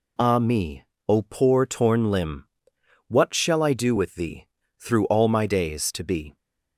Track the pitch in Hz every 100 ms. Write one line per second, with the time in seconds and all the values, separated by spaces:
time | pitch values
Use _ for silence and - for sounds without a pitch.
0 | _ - 120 120 117 117 82 67 _ _
1 | - 110 - - 131 131 131 - 117 117
2 | 110 98 80 71 _ _ _ _ _ _
3 | _ 117 170 - - 160 151 123 123 110
4 | 90 - 85 78 _ _ _ _ - 117
5 | - 107 113 110 107 98 82 76 - -
6 | 85 87 76 _ _ _ _